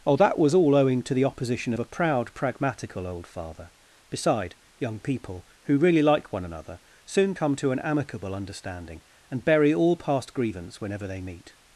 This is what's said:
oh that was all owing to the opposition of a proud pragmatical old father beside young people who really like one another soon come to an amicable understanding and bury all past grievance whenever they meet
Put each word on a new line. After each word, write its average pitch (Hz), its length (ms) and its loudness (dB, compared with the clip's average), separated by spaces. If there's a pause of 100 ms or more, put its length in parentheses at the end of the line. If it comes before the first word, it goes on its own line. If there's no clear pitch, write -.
oh 143 100 4
that 190 220 4
was 151 180 4
all 156 200 6
owing 131 280 4
to - 100 -4
the 131 120 2
opposition 123 480 -4
of 113 80 -2
a 117 60 -4
proud 143 480 -2
pragmatical 127 760 -6
old 87 200 -10
father 82 440 -14 (400)
beside 117 440 -2 (240)
young 110 200 -6
people 98 460 -6 (200)
who 143 120 2
really 160 260 4
like 151 300 2
one 92 120 -4
another 82 340 -12 (260)
soon 196 300 0
come 151 240 0
to 135 140 0
an 131 100 -2
amicable 139 540 -4
understanding 90 680 -10 (300)
and 127 140 -6
bury 151 280 6
all 170 240 2
past 139 360 -4
grievance 95 480 -6
whenever 101 260 -8
they 95 140 -8
meet 90 340 -14 (220)